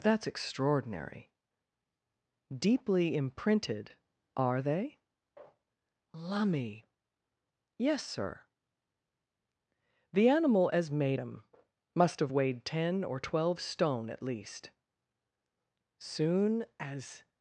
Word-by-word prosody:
That's 220 0 +3
extraordinary. 130 - -2 1.2
Deeply 185 - +2
imprinted, 135 - -1 0.4
are 130 -1 +2
they?" 165 - -2 1.1
"Lummy! 165 - -2 0.9
yes, 285 +5 +1
sir. - - -6 1.7
The 205 +5 +7
animal 255 - +6
as 170 -2 +2
made 135 -3 +1
'em 120 -3 -10 0.5
must 175 -1 +4
have 140 -4 0
weighed 130 -3 +1
ten 170 +6 -1
or 130 -7 -4
twelve 165 +4 0
stone 125 -10 -1
at - - -11
least. 125 -5 -8 1.3
Soon 200 +8 +1
as 140 -4 -10
160 Hz, 85 wpm, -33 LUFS, 130-195 Hz, 1.7 s, The